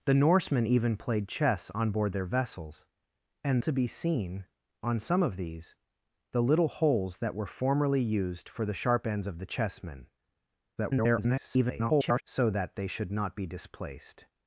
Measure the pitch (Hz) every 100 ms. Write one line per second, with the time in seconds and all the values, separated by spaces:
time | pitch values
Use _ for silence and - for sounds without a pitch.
0 | - 139 147 185 - 131 110 123 117 107
1 | - 110 98 - 147 98 - 107 113 104
2 | 104 95 90 127 123 - 80 - _ _
3 | _ _ _ _ 143 127 151 135 120 -
4 | 165 151 90 92 - _ _ _ 120 117
5 | - 180 156 92 85 82 - - _ _
6 | _ _ _ 120 120 156 165 - 156 117
7 | 95 - 113 104 98 - 131 143 143 139
8 | 117 107 92 87 - - 104 98 127 120
9 | 113 104 98 85 92 - 107 - 85 69
10 | 62 _ _ _ _ _ _ - 104 131
11 | 113 117 120 131 - 127 120 - 113 147
12 | - 127 - - 117 101 90 - 98 -
13 | 95 104 98 - 90 90 - - 78 69
14 | - - - _